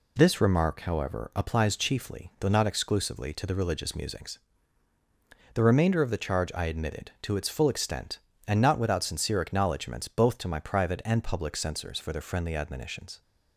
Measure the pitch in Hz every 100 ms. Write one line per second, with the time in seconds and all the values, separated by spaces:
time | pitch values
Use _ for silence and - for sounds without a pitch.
0 | _ - 175 - 104 90 80 - - 82
1 | 67 - - - - 117 107 - - 131
2 | - - - _ 98 104 107 - - 104
3 | - - 65 - 95 92 87 76 - 76
4 | 71 - - - _ _ _ _ _ _
5 | _ _ _ - - - 113 131 180 180
6 | 131 104 - 92 87 87 82 80 78 -
7 | - _ - 101 - - 151 - - 69
8 | - - _ _ - 104 131 151 113 92
9 | - 80 - 104 80 95 95 69 - 58
10 | - - 120 - 92 78 - 101 87 87
11 | 110 113 - 85 76 - 80 78 - -
12 | - 80 - 92 85 78 73 67 58 -
13 | - - _ _ _